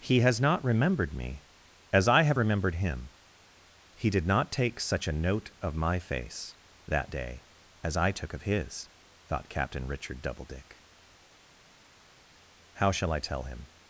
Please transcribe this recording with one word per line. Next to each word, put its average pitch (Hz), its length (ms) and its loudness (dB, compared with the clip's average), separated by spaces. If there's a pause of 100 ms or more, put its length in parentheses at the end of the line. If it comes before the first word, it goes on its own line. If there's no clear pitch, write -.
"He 127 200 4
has 120 200 4
not 147 220 2
remembered 120 500 2
me, 64 320 -8 (480)
as 98 140 6
I 135 160 6
have 147 160 4
remembered 101 380 2
him; 71 360 -2 (840)
he - 160 0
did 92 160 2
not 98 240 2
take 123 300 -2
such - 300 -2
a 76 100 0
note 95 320 0 (100)
of 80 140 -4
my 82 240 0
face, - 560 -8 (320)
that 73 240 -2
day, 64 360 -8 (360)
as 80 140 -2
I 90 160 2
took - 200 -8
of 80 100 -10
his," 98 480 -4 (360)
thought - 220 -6
Captain 65 400 -4
Richard 65 340 -8
Doubledick. - 600 -10 (1900)
"How 98 180 2
shall 87 180 0
I 78 80 0
tell 67 240 -6
him?" 64 240 -10 (240)